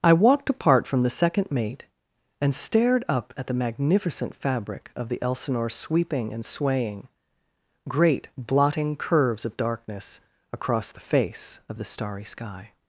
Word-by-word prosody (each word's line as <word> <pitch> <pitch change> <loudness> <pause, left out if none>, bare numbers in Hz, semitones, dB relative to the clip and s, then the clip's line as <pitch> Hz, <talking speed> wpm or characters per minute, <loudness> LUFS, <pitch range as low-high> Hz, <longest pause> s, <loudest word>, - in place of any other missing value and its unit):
I 165 -1 +9
walked 250 - +6
apart 150 - +5
from 130 -2 +2
the 125 - +2
second 175 - +1
mate 115 -6 -3 0.6
and 140 -1 +2
stared 240 - +3
up 125 0 -2
at 130 - -6
the 125 - -3
magnificent 140 - 0
fabric 130 -6 -4
of 120 -2 -6
the 125 - -4
Elsinore 125 -1 -1
sweeping 145 -2 -1
and 115 +1 -6
swaying 125 -7 -1 0.8
great 155 +2 +3
blotting 145 +4 +2
curves 130 - +2
of 115 -2 -5
darkness 115 -3 -4 0.3
across - - -2
the - - -19
face - - -1
of - - -9
the - - -6
starry 105 -1 -5
sky. 105 -2 -9
130 Hz, 150 wpm, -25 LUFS, 115-160 Hz, 0.8 s, I